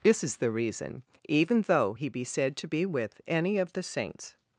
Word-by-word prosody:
this 220 -1 +6
is 145 -9 -2
the 120 - +1
reason, 115 +2 -4 0.2
even 190 +10 +4
though 165 - +4
He 140 +7 -5
be 125 0 -5
said 135 +3 -1
to 190 - -6
be 165 +3 0
with 115 - -3
any 170 +5 +2
of 180 -2 -1
the 185 - -3
saints. 180 - -6
160 Hz, 210 wpm, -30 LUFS, 125-185 Hz, 0.2 s, this